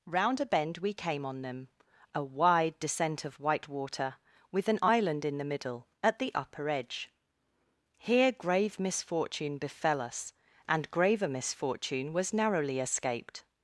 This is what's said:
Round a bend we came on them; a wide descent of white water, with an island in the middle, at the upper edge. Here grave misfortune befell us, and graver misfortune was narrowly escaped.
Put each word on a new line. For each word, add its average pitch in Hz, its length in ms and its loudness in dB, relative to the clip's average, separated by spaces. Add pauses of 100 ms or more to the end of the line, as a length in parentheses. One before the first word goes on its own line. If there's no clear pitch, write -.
Round 202 340 2
a 269 60 0
bend 165 320 0
we 202 160 -2
came 147 320 -4
on 131 160 -6
them; 131 240 -8 (480)
a 147 80 -2
wide 160 560 4
descent 156 440 -2
of 143 160 -8
white 151 280 0
water, 135 480 -4 (360)
with 190 160 0
an 214 140 2
island 185 440 4
in 143 120 -2
the 143 120 -4
middle, 127 380 -6 (140)
at 220 180 2
the 262 140 -2
upper 147 360 -4
edge. 135 420 -6 (880)
Here 254 340 4
grave 190 480 0
misfortune 160 760 -2
befell 147 420 -2
us, - 320 -10 (380)
and 156 200 0
graver 196 380 2
misfortune 135 840 -4
was 185 180 -2
narrowly 170 480 0
escaped. - 640 -4 (200)